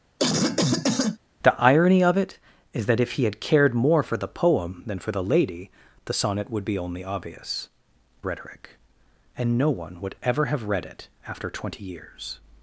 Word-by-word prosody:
The - - +6
irony 170 +9 +7
of 175 +2 +4
it 195 - -1 0.3
is 115 -4 -4
that 120 +2 +2
if 120 -1 0
he 135 - -1
had 105 -1 -2
cared 145 -4 +4
more 145 +5 +3
for - - -3
the - - -6
poem 90 - 0
than 100 -4 -6
for - - -5
the - - -3
lady 90 +3 0 0.3
the - - -4
sonnet 105 +2 -1
would 105 -3 -4
be 100 -1 -2
only 90 0 -7
obvious, 95 -1 -7 0.6
rhetoric - - -9 0.6
and 120 -1 0
no 145 +3 +3
one 90 - -5
would 95 -1 -7
ever 145 +4 +1
have 145 -6 -2
read 100 -4 -3
it - - -16 0.2
after - - -7
twenty 100 - -8
years... 90 -3 -11
115 Hz, 170 wpm, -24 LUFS, 95-145 Hz, 0.6 s, irony